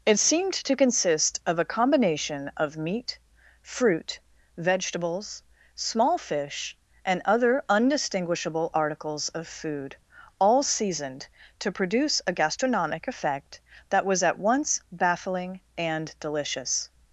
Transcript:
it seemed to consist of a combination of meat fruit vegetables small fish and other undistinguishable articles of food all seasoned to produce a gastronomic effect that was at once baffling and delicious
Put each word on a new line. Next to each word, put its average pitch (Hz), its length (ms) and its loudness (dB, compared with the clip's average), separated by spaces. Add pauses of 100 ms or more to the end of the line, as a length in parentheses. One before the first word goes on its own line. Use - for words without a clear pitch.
it 214 140 6
seemed 349 380 2
to - 240 0
consist 196 680 2
of 170 140 2
a 165 60 2
combination 165 880 0
of 156 220 -2
meat 170 420 -6 (420)
fruit - 600 0 (340)
vegetables 180 880 -2 (320)
small 269 420 2
fish - 600 -6 (260)
and 185 220 0
other 240 420 4
undistinguishable 180 1040 0
articles 151 560 -2
of 165 160 -6
food 143 520 -8 (420)
all 240 240 6
seasoned 147 640 -4 (320)
to 196 140 -2
produce 220 520 0
a 190 60 0
gastronomic 165 760 0
effect 147 500 -6 (300)
that 190 160 2
was 190 180 2
at 165 160 2
once 247 400 2 (100)
baffling 185 680 -2 (180)
and 160 440 -4
delicious 143 680 -4 (240)